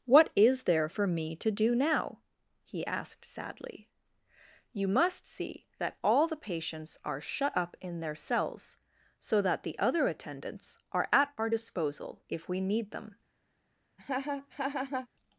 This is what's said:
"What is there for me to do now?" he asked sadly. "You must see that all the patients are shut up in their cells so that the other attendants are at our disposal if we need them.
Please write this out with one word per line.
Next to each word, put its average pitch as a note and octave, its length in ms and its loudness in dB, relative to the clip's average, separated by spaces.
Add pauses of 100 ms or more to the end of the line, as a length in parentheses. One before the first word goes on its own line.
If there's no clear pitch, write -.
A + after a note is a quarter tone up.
"What C#4 300 8
is B3 280 6
there D#3+ 260 2
for G#3 160 0
me E3 300 0
to A3 160 0
do A3 240 2
now?" C4+ 460 -2 (420)
he - 240 -6
asked - 360 -6
sadly. - 680 -10 (800)
"You G3 160 -2
must C#4+ 380 2
see - 420 -6 (100)
that E3+ 240 -4
all B3+ 240 4
the D#4+ 120 -4
patients D#3+ 680 -6
are C#3+ 160 -4
shut - 380 -2
up F3 220 -2
in F3 200 -6
their D#3 160 -4
cells - 600 -2 (420)
so G#3+ 220 2
that F#3 220 0
the E3 160 -4
other C4+ 260 2
attendants - 720 -6 (140)
are F3+ 200 0
at C#4 240 4
our A3 140 -2
disposal - 800 -2
if E3 220 -8
we F#3 100 -2
need G#3 320 -2
them. - 240 -10 (2250)